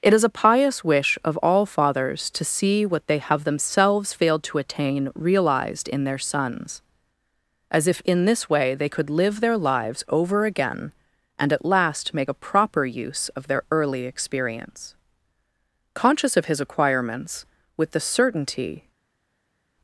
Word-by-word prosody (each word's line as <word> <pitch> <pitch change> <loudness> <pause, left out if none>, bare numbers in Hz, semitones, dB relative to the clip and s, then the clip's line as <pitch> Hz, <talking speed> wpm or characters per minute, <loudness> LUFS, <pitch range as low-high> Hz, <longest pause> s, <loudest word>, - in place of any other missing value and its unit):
It 205 - +7
is 220 - +4
a 230 -3 +2
pious 250 +5 +4
wish 145 -4 +3
of 160 -2 -2
all 195 +6 +3
fathers 140 -6 -1
to - - -4
see 200 +6 +1
what 165 -5 -3
they 150 - +1
have 150 +2 -1
themselves 195 +7 +2
failed 160 -2 +1
to - - -4
attain 140 -1 -3
realized 170 -5 0
in 135 +2 -3
their 135 0 -3
sons, 135 -1 -5 0.9
as 160 - +2
if 180 - +1
in 180 -1 +1
this 225 -2 +1
way 140 -4 +2
they 145 +2 -3
could 150 0 -4
live 200 +7 +1
their 230 -1 +2
lives 130 - -2
over 195 +7 +1
again, 215 -3 -3 0.5
and 145 +1 +1
at 150 - -1
last 175 -4 +1
make 140 -1 -2
a 140 - -3
proper 200 -7 +1
use 125 +2 -5
of 135 +1 -13
their 135 0 -1
early 140 -5 0
experience. 125 -2 -6 1.0
Conscious 275 -1 +2
of 175 - +4
his 155 -3 -2
acquirements, 130 -1 -2 0.3
with 160 0 -1
the 160 - -2
certainty 160 - -1
155 Hz, 155 wpm, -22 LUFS, 140-195 Hz, 1.0 s, It